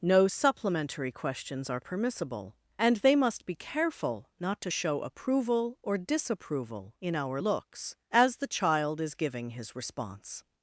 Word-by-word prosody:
No 190 +2 +8
supplementary 170 - +1
questions 135 0 -5
are 125 0 -2
permissible, 135 - -4 0.2
and 235 +1 +6
they 270 +6 +7
must 255 -6 +2
be 180 - -5
careful 220 - -2
not 190 +3 -3
to 180 - -4
show 160 -4 0
approval 240 -2 0
or 200 - 0
disapproval 145 - -3
in 175 -2 -2
our 135 -2 -2
looks 210 +4 -2 0.2
as 245 +1 +7
the 280 - -3
child 155 -3 +2
is 155 -2 -3
giving 125 -6 -3
his 120 -1 -11
response. 110 -5 -8
170 Hz, 145 wpm, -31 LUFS, -, 0.2 s, No